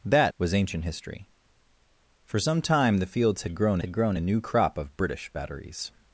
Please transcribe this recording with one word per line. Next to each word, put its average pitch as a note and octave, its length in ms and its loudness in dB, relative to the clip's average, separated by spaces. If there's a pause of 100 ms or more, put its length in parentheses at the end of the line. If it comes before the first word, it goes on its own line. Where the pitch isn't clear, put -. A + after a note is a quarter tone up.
That, C3 360 2
was F2 160 0
ancient F#2 300 0
history. - 420 -10 (960)
For - 140 -4
some D#3+ 240 0
time B2+ 360 4
the F#2 80 0
fields A2+ 360 0
had F2 120 -6
grown G2+ 260 2
had F2+ 120 -6
grown G#2+ 240 0
a D#2+ 60 -2
new G2+ 200 2
crop G#2 360 0
of D2 200 -8
British D#2 340 -4
batteries. - 600 -10 (220)